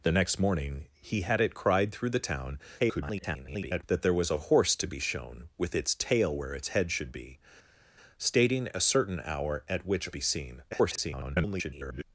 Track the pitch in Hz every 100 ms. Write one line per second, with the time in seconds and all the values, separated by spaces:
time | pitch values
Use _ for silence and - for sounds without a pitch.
0 | 82 90 92 - 98 85 69 67 65 _
1 | - 107 90 110 110 - 104 95 104 -
2 | 120 123 - 69 65 69 - - 120 -
3 | 85 101 - 76 65 104 80 87 - 85
4 | 92 87 85 76 - 151 101 - 92 69
5 | - 71 60 60 - - 87 85 69 -
6 | - 120 90 71 69 69 - 104 87 -
7 | 67 62 64 65 - - _ _ _ -
8 | - _ - 123 120 127 123 92 - -
9 | 85 87 76 73 76 73 - 92 95 95
10 | - - - 82 65 62 - - 104 -
11 | 85 67 65 71 101 95 82 67 76 62
12 | -